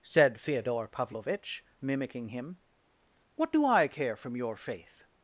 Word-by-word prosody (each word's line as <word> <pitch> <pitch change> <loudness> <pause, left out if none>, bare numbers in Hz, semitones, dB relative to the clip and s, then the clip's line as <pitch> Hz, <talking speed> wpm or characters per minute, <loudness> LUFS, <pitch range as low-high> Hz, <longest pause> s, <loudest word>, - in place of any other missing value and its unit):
said 135 -8 +7
Fyodor 120 -6 -1
Pavlovitch, 125 - -4 0.2
mimicking 135 -4 -4
him. 135 +10 -10 0.8
"What 320 0 0
do 305 -3 +5
I 240 - +7
care 145 +2 -3
from 125 -2 -9
your 120 -3 -4
faith?" - - -10
130 Hz, 140 wpm, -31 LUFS, 120-160 Hz, 0.8 s, said